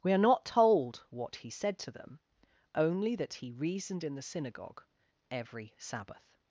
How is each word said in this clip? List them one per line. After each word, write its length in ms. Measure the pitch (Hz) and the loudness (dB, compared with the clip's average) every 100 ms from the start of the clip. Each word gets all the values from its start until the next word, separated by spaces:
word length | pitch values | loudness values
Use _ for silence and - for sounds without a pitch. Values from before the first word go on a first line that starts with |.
We 100 | 185 | 4
are 40 | 190 | 6
not 280 | 214 262 | 6 4
told 580 | - - 226 196 123 - _ | 4 6 8 8 4 -8 _
what 280 | 120 120 - | -8 -8 -10
he 120 | 117 | -14
said 280 | - 202 196 | -4 -4 -4
to 120 | - | -12
them, 280 | 117 - 135 _ _ _ _ _ | -14 -18 -20 _ _ _ _ _
only 400 | - 160 180 220 | 0 2 2 -2
that 200 | 226 147 | -2 -6
he 160 | - 127 | -6 -12
reasoned 520 | 120 160 190 - 185 | -4 -4 -4 -6 -6
in 120 | 160 | -6
the 60 | 139 | -8
synagogue 600 | - 180 131 104 92 - _ _ _ _ _ | -8 -8 -8 -10 -14 -16 _ _ _ _ _
every 440 | 127 113 117 107 _ | -10 -8 -12 -14 _
Sabbath. 540 | - 117 101 - _ _ _ | -12 -10 -10 -18 _ _ _